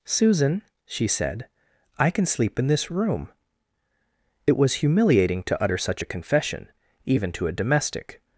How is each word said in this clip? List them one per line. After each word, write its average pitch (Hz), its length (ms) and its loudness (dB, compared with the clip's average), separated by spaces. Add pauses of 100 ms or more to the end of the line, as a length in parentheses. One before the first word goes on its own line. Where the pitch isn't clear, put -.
"Susan," 185 580 2 (220)
she - 220 -4
said, 87 400 -4 (500)
"I 147 140 2
can 190 140 0
sleep - 320 -2
in 127 100 0
this 147 220 -2
room!" 165 400 -4 (1160)
It 147 100 4
was 135 180 2
humiliating 131 680 4
to - 200 -2
utter 92 140 0
such - 260 -4
a - 40 -4
confession, - 640 -4 (360)
even 104 280 -2
to 90 140 -4
a 78 60 -2
domestic. - 680 -4 (160)